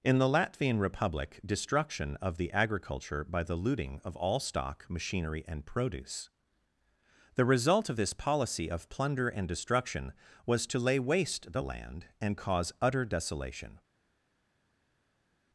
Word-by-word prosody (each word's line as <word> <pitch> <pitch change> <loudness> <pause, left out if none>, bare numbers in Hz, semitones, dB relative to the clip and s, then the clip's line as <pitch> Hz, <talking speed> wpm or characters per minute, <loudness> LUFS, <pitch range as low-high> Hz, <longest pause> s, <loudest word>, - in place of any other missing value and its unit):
In 130 -1 +6
the 130 0 +6
Latvian 140 - +3
Republic 95 -3 -1
destruction 105 - 0
of 95 -1 -3
the 90 -1 -2
agriculture 100 -8 0
by 85 +2 -2
the 85 +1 -3
looting 85 - -2
of - - -8
all - - +1
stock, - - -4
machinery, 80 -2 -3
and 75 -4 -7
produce. 85 - -4 1.0
The 125 - +6
result 160 - +6
of - - -3
this 105 -4 +1
policy 130 - 0
of 85 +2 -5
plunder 135 -2 0
and 105 -6 -2
destruction 90 - -1 0.3
was 120 -1 +3
to 130 +1 0
lay 130 +2 +4
waste 155 +6 +1
the - - -1
land 65 +4 -9 0.2
and 105 -1 0
cause 90 -3 0
utter 130 +1 +3
desolation. 80 - -4
105 Hz, 140 wpm, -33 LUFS, 85-130 Hz, 1.0 s, In